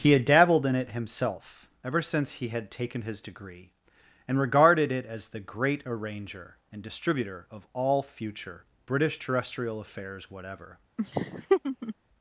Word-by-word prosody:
He 145 Hz, -1 st, +8 dB
had 135 Hz, -4 st, +5 dB
dabbled 160 Hz, +1 st, +8 dB
in 135 Hz, -, +2 dB
it 130 Hz, -3 st, -2 dB
himself 115 Hz, -1 st, -6 dB, 0.2 s
ever 165 Hz, +7 st, 0 dB
since 155 Hz, -4 st, -2 dB
he 125 Hz, -, -6 dB
had 115 Hz, -3 st, -7 dB
taken 120 Hz, -1 st, -6 dB
his 105 Hz, -1 st, -8 dB
degree, 90 Hz, -2 st, -16 dB, 0.6 s
and 130 Hz, +1 st, 0 dB
regarded 145 Hz, +3 st, +6 dB
it 130 Hz, 0 st, -3 dB
as 110 Hz, -1 st, -10 dB
the 110 Hz, -, -11 dB
great 135 Hz, +8 st, -2 dB
arranger 105 Hz, -6 st, -9 dB, 0.2 s
and 105 Hz, -, -12 dB
distributor 110 Hz, -, -4 dB
of 105 Hz, -4 st, -17 dB
all 135 Hz, +2 st, +1 dB
future 105 Hz, -9 st, -11 dB, 0.2 s
British 150 Hz, +4 st, 0 dB
terrestrial 125 Hz, -3 st, -3 dB
affairs 95 Hz, -2 st, -13 dB
whatever. 95 Hz, -2 st, -15 dB
120 Hz, 145 wpm, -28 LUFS, 100-140 Hz, 0.6 s, He